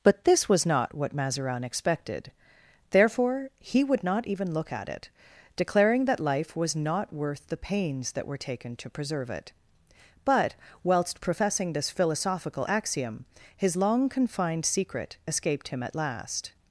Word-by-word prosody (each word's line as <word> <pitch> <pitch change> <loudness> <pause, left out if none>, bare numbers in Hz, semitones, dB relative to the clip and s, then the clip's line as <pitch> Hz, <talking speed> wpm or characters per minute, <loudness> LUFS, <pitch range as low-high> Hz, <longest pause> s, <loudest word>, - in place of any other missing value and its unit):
But 200 0 +6
this 360 -7 +6
was 185 -6 +6
not 160 -4 +2
what 145 -3 -4
Mazarin 135 -3 -2
expected; 150 +7 -3 0.6
therefore 245 +6 +5
he 255 +3 +2
would 265 -6 +1
not 195 +6 0
even 195 -3 -3
look 160 0 -4
at - - -6
it, - - -10 0.5
declaring 210 +7 +4
that 260 -1 +2
life 155 +1 -1
was 165 -1 0
not 160 +6 -2
worth 145 -1 -5
the 165 - -5
pains 160 -10 -3
that - - -5
were 140 -1 -7
taken 120 -3 -8
to - - -11
preserve 145 -4 -5
it. - - -9 0.7
But, - - +4 0.3
whilst 175 -1 +2
professing 190 -1 0
this 145 -1 0
philosophical 180 -1 -1
axiom, 135 - -2 0.3
his 190 -3 +1
long 225 +8 +3
confined 185 - 0
secret 195 -2 -1
escaped 155 -2 -1
him 130 -3 -6
at - - -7
last. 150 -7 -4
170 Hz, 155 wpm, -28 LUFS, 145-200 Hz, 0.7 s, But